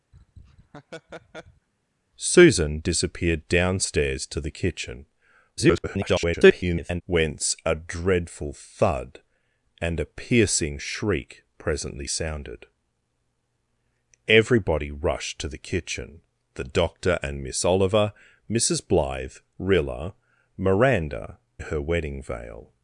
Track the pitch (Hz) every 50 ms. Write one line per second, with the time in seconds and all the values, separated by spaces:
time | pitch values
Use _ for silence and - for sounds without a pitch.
0 | _ _ - - - _ _ - - _ - - - _ - 147 _ _ 170 156
1 | _ _ 160 160 _ _ _ 156 - - _ _ _ _ _ _ _ _ _ _
2 | _ _ _ - - - - 185 175 165 104 92 78 73 76 78 - 92 82 -
3 | - 85 - - 90 85 82 76 - _ - 87 90 92 95 98 - - - 82
4 | 71 69 67 64 - _ - 80 73 78 - - - 90 - - - - 60 62
5 | - _ _ _ _ _ _ _ _ _ _ - - 165 - - - - - 196
6 | 196 - 95 87 - 85 85 80 - 190 - - 92 90 85 82 69 - 87 87
7 | _ - 87 82 80 76 73 - - - - - _ 80 82 78 82 - - 85
8 | 85 95 92 90 85 - - - 80 71 69 - - - - - 117 98 76 64
9 | 64 64 _ - _ _ _ _ _ _ _ _ _ _ _ _ 85 85 82 80
10 | 76 _ _ - - - 127 120 104 92 - - 85 73 71 69 - - - -
11 | - 104 95 69 62 _ - - _ _ _ _ - 87 76 67 - 76 - 67
12 | 71 64 - - 85 78 78 73 69 62 60 - - _ _ _ _ _ _ _
13 | _ _ _ _ _ _ _ _ _ _ _ _ _ _ _ _ _ _ _ _
14 | _ _ _ _ _ - 110 113 107 - 127 113 95 - 80 73 76 73 73 71
15 | 82 82 65 - - - - - - 73 - - - - - 87 - - - -
16 | 62 65 - - _ _ _ _ _ _ _ - 71 67 - 92 85 82 _ _
17 | - 92 87 - - 69 69 69 67 65 - - - 87 90 95 98 92 107 107
18 | 104 104 - _ - - _ _ _ - 104 117 - - 170 139 - _ 101 85
19 | 71 67 67 65 65 - - - _ _ _ - 92 92 98 85 73 67 62 62
20 | 80 92 - _ _ _ _ _ _ _ _ - 95 95 95 98 123 139 127 92
21 | 80 71 - 55 50 - - _ _ _ _ - - - 80 76 71 76 85 85
22 | 78 71 69 67 65 - 67 57 58 58 55 55 58 _ _ _